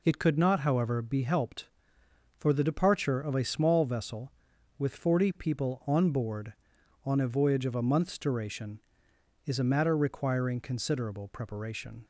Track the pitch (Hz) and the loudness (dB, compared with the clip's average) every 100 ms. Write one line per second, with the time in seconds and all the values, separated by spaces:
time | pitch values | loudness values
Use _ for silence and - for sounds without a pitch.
0 | - 160 165 151 180 190 139 127 117 120 | 0 2 2 4 4 4 2 0 0 -2
1 | 117 135 127 165 117 - - _ _ _ | -2 -2 0 0 -2 -8 -18 _ _ _
2 | _ _ _ _ 151 143 147 147 190 202 | _ _ _ _ 0 2 0 2 4 4
3 | - 131 147 135 123 - 156 165 139 120 | 2 -2 0 -2 -2 0 4 4 2 -2
4 | - 110 131 _ _ _ _ - 139 - | -6 -10 -12 _ _ _ _ -6 -4 -2
5 | 170 170 196 - 165 143 131 127 - 151 | 0 2 2 0 -4 -2 -4 -4 0 2
6 | 180 139 113 107 107 - _ _ _ _ | 4 2 -2 -4 -8 -16 _ _ _ _
7 | 135 139 131 127 143 135 131 120 120 147 | -2 0 2 2 2 2 0 0 2 2
8 | 175 - 147 120 107 - 107 107 _ _ | 0 -4 -4 -2 -4 -8 -10 -12 _ _
9 | _ _ _ _ - 127 127 139 160 160 | _ _ _ _ -6 -2 2 2 2 2
10 | 143 - 135 127 127 123 - 123 - 143 | 0 -2 -2 0 0 -4 -4 -6 -2 -2
11 | 113 101 101 - 113 104 110 110 113 110 | -4 -8 -12 -10 -8 -8 -8 -8 -12 -14